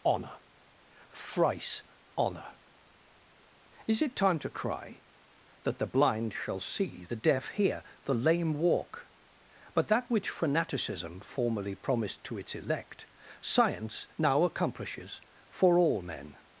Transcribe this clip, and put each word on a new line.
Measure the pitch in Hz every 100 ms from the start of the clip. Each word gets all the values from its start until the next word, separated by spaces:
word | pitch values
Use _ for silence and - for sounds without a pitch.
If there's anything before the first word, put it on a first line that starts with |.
Honour, | 165 101 - - - - - - - - -
thrice | - - 180 156 95 - - - - - -
honour! | 110 - - - - - - - - - - - - - - -
Is | - 220
it | 302
time | - 196 165
to | 139
cry | - 113 76 - - - - - - - -
that | 139 -
the |
blind | 104 135 143 110 113
shall | - - 95
see, | - - 190 90
the | 90
deaf | 113 165 131 -
hear, | - 190 87 - -
the | -
lame | 120 139 175 165
walk? | 147 175 127 - - - - - - - - -
But | - -
that | 226 -
which | 226 -
fanaticism | - 156 147 165 131 - 92 82 90
formerly | - - 120 110 101
promised | 95 - 123 107 -
to | - 110
its | -
elect, | - 101 147 - - - - - -
science | - - 220 92 107 - - -
now | 156 135
accomplishes | 175 - 151 - - - - - - - -
for | - 185 175
all | 170 107
men. | 90 73 73 - - -